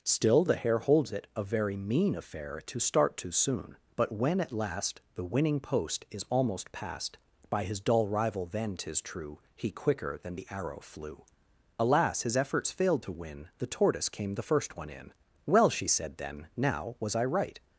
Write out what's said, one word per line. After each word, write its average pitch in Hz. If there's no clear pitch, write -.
Still 120
the 151
Hare 117
Holds 139
it 101
a 110
very 104
mean 113
affair 76
To -
start -
too 90
soon; -
but -
when, 135
at 156
last, 104
The 92
winning 139
post 104
is 101
almost 123
past -
By 104
his 98
dull 113
rival, 101
then, 107
'tis 80
true, 76
He -
quicker 76
than 90
the 92
arrow 87
flew. -
Alas! 135
his 117
efforts 139
failed 180
to 95
win, 78
The 127
Tortoise -
came 101
the 113
first -
one 78
in. 67
"Well," 190
she -
said 76
then, 73
"now, 117
was 107
I 117
right? 160